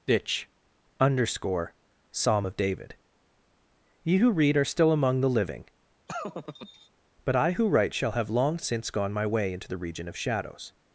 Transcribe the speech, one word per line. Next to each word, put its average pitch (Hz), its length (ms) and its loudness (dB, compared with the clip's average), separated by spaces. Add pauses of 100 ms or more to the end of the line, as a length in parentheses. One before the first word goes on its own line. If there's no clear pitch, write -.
Ditch - 420 0 (500)
underscore 110 760 0 (360)
Psalm 104 360 0
of 95 120 -6
David. 98 380 -2 (1080)
Ye 170 140 2
who 233 140 4
read 151 260 4
are 143 80 4
still 160 260 4
among 131 300 2
the 135 80 4
living; 87 380 0 (1600)
but 131 100 0
I 147 180 2
who 220 160 0
write 113 260 2
shall 113 180 -2
have 110 180 -2
long 139 280 0
since - 320 -4
gone 101 220 -2
my 107 140 -2
way 104 260 0
into 92 160 -10
the 95 80 -4
region 85 320 -6
of 85 80 -12
shadows. - 560 -6 (220)